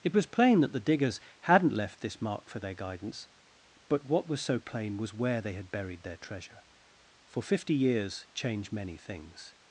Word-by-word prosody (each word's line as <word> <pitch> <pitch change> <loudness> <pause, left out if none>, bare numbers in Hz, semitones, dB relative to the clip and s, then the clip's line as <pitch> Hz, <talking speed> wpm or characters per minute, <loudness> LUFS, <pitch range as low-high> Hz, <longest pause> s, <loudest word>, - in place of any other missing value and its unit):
It 175 - 0
was 210 -3 +5
plain 235 -6 +7
that 140 - +2
the 130 - -1
diggers 140 -5 +2 0.2
hadn't 175 -1 +7
left 105 -4 -4
this 110 - -7
mark 105 -2 -5
for 120 - -8
their 95 -2 -7
guidance, 95 -1 -9 0.6
but 145 -1 +1
what 165 +6 +1
was 150 -3 -2
so 130 -5 0
plain 105 -4 -6
was 110 +1 -5
where 120 +1 0
they 105 -2 -6
had 95 -1 -11
buried 95 -4 -7
their 90 -3 -10
treasure, - - -13 0.6
for - - -6
fifty 185 -5 +1
years 120 -8 +1
change 105 -6 -4
many 95 -6 -7
things. - - -14
115 Hz, 190 wpm, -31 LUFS, 100-145 Hz, 0.6 s, plain